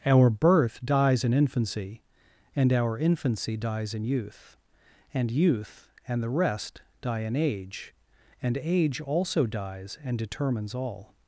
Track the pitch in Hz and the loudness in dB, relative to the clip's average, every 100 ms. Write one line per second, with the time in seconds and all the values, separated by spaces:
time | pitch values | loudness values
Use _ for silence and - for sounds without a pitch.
0 | 139 135 127 110 160 185 120 - 123 139 | 6 6 6 6 4 4 2 -4 0 2
1 | 139 127 123 131 143 127 113 107 95 110 | 4 2 2 2 2 2 -2 -4 -8 -12
2 | _ _ _ _ _ - 131 123 117 113 | _ _ _ _ _ 0 2 2 0 0
3 | 160 170 131 113 - 110 113 110 107 107 | 0 2 0 -2 -4 -4 -4 -4 -4 -4
4 | 110 135 101 - - _ _ _ _ _ | -2 -2 -4 -12 -20 _ _ _ _ _
5 | _ 131 120 123 180 113 107 - _ _ | _ -4 -2 2 2 2 -4 -18 _ _
6 | - 120 113 139 170 107 - - _ _ | -6 -4 -2 0 -2 -2 -10 -16 _ _
7 | 127 113 110 127 160 101 95 - - _ | -6 -4 -2 -2 -2 -2 -8 -14 -16 _
8 | _ _ _ _ 123 127 151 180 156 127 | _ _ _ _ -4 -2 0 0 0 -2
9 | 135 156 185 170 117 107 98 95 98 - | -2 -2 0 0 0 -2 -6 -10 -12 -10
10 | 131 120 110 - 143 117 104 123 131 98 | -6 -4 -4 -4 -2 -2 -4 -6 -8 -10
11 | 101 _ | -18 _